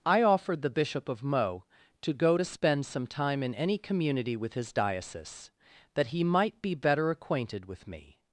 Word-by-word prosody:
I 220 +2 +6
offered 190 -6 +4
the 145 - 0
Bishop 145 0 -1
of 130 -2 -5
Meaux 95 -10 0 0.4
to 160 - -1
go 165 +3 +4
to 180 +1 +2
spend 150 -5 +1
some 125 0 -5
time 140 +2 -1
in 125 -1 -3
any 180 +8 0
community 145 - -1
with 115 0 -6
his 120 -2 -5
diocese, 95 -3 -4 0.4
that 145 - +2
he 170 +1 -2
might 195 +5 +2
be 195 -4 -2
better 150 +2 +3
acquainted 120 - -4
with 95 -1 -14
me. 75 -2 -16
145 Hz, 185 wpm, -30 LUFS, 120-170 Hz, 0.4 s, I